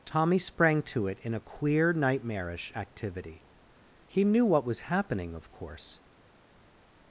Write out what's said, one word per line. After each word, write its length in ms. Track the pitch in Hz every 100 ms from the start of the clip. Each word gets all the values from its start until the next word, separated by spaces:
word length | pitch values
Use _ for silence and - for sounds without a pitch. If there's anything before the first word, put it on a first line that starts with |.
Tommy 320 | - 156 160 185
sprang 440 | - - 165 151
to 260 | - 123 95
it 120 | 98
in 120 | 117
a 60 | 113
queer, 540 | - - 147 151 165
nightmarish 800 | 165 135 131 117 104 87 87 -
activity. 680 | 113 98 - 104 90 82 80 - - - - - - -
He 180 | 190
knew 200 | 202 220
what 200 | 233 156
was 160 | 123 113
happening, 540 | - 180 196 104 87
of 160 | 82 -
course. 500 | - 82 76 - - - - - - _ - - - - _ -